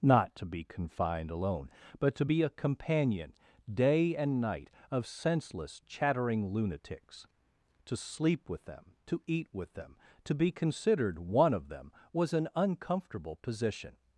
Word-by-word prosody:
Not 125 -8 +7
to - - -8
be 85 -1 -7
confined 85 -1 -3
alone, 85 -4 -2 0.3
but 140 0 +3
to 145 - +1
be 155 +3 +4
a 155 - +4
companion, 135 - 0 0.4
day 155 +9 +5
and 140 -4 +1
night, 110 -3 -3 0.2
of 125 -4 -1
senseless, 165 -1 -3
chattering 120 -7 +1
lunatics; 105 -1 -5 0.6
to - - -4
sleep 160 -1 0
with - - -7
them, - - -16
to 170 - -3
eat 165 -1 -1
with 95 -3 -8
them, - - -13 0.3
to 160 - 0
be 165 +4 +4
considered 155 - +2
one 100 - +5
of 75 -8 -3
them, - - -13 0.2
was 170 -1 +1
an 160 -1 +2
uncomfortable 180 - -1
position. 115 +2 -4
130 Hz, 150 wpm, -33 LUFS, -, 0.6 s, Not